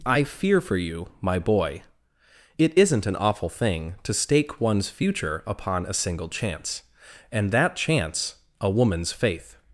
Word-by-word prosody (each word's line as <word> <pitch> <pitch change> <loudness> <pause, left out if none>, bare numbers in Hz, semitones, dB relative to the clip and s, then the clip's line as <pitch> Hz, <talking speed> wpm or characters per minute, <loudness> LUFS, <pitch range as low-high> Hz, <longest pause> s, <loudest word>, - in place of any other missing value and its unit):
I 145 +3 +4
fear 190 +6 +2
for 100 - -2
you 85 0 -6
my 90 -1 0
boy. 100 +3 0 0.7
It 160 +2 +5
isn't 190 - +6
an 95 -3 -2
awful 105 -3 0
thing 85 -3 -2
to 110 - -3
stake 145 +8 +2
one's 105 -4 +1
future 80 - -2
upon 90 -2 -3
a 100 - -7
single 90 -4 -2
chance - - -4 0.5
and 105 -2 0
that - - +4
chance - - 0 0.3
a 100 - +1
woman's 95 -6 +2
faith. - - -3
100 Hz, 155 wpm, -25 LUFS, 90-120 Hz, 0.7 s, isn't